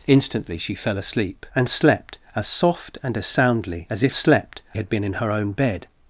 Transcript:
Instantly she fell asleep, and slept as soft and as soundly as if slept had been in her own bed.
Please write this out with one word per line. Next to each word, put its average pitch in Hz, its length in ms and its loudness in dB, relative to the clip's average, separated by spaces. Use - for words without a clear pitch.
Instantly 135 500 2
she - 160 -6
fell 101 240 -4
asleep, 98 480 -4
and 127 140 2
slept - 480 2
as 107 120 -4
soft - 560 0
and 123 120 -4
as 110 120 -4
soundly 107 600 0
as 104 140 -4
if 131 140 0
slept - 480 2
had 104 160 -4
been 104 140 0
in 98 100 -2
her 110 180 -2
own 104 220 -2
bed. 107 340 -2